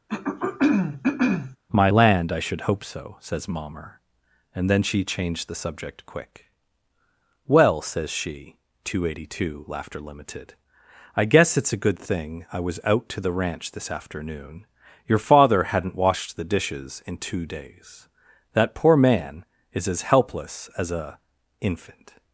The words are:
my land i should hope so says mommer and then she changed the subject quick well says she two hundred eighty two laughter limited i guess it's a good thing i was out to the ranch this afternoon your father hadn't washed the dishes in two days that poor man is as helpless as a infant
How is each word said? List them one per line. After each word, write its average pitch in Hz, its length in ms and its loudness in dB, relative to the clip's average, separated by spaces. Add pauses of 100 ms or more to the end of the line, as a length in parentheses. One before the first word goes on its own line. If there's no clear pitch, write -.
(1700)
my 98 180 4
land 95 440 4
i 82 80 -4
should - 220 -6
hope 101 200 -2
so - 380 -14
says - 280 -8
mommer 78 520 -12 (540)
and 92 160 0
then 101 120 4
she 98 220 0
changed 87 440 -6
the 85 60 -8
subject - 520 -10
quick - 400 -14 (1000)
well 131 340 6
says 76 300 -6
she - 460 -10 (260)
two - 180 -4
hundred 85 100 -2
eighty 78 360 -6
two 73 200 -8
laughter 76 320 -10
limited 71 540 -14 (640)
i 110 80 2
guess 151 320 6
it's - 160 0
a 104 100 -6
good 101 140 2
thing 82 560 -6
i 95 60 -4
was 87 240 -4
out 107 260 0
to - 120 -8
the 92 120 -2
ranch 87 380 -4
this - 200 -12
afternoon 76 760 -10 (400)
your 110 120 4
father 123 460 6
hadn't 90 300 -2
washed - 420 0
the 85 80 -6
dishes 80 640 -4
in 87 100 -8
two 85 300 -6
days - 640 -16 (440)
that 110 220 2
poor 160 200 6
man 90 520 2 (260)
is 90 140 -4
as 90 160 -4
helpless - 760 0
as 87 140 -4
a 80 280 -8 (420)
infant - 540 -6 (200)